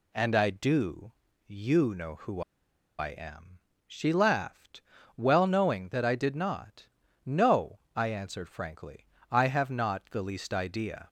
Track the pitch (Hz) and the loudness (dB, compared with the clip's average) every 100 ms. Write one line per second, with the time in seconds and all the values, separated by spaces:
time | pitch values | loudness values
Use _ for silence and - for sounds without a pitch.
0 | _ 110 117 110 104 98 135 151 95 - | _ -2 2 4 2 0 0 2 0 -6
1 | 98 _ _ _ _ 101 110 165 131 92 | -16 _ _ _ _ -10 2 4 4 0
2 | 82 76 - 92 82 _ _ _ _ - | -8 -8 -8 -6 -8 _ _ _ _ -8
3 | 76 - 78 76 87 92 _ _ _ - | -8 -8 -12 -12 -20 -20 _ _ _ -4
4 | 151 170 214 123 90 _ _ - _ - | 0 4 4 2 -2 _ _ -20 _ -20
5 | - - 120 156 185 190 190 101 92 127 | -20 -2 4 6 6 4 2 0 -2 -2
6 | 120 123 139 139 190 123 107 - - _ | 0 0 -2 -2 -4 -6 -12 -20 -20 _
7 | _ _ - 151 247 139 78 - _ - | _ _ -4 4 6 4 2 -12 _ -4
8 | 113 104 98 - 87 - 85 80 73 - | -2 -2 -6 -8 -10 -8 -8 -8 -16 -16
9 | _ _ _ 123 131 139 135 123 113 95 | _ _ _ 2 2 2 -2 -2 -2 -2
10 | _ 110 98 95 - 98 92 110 107 - | _ -6 -4 -6 -4 -4 -2 -4 -6 -8
11 | - | -14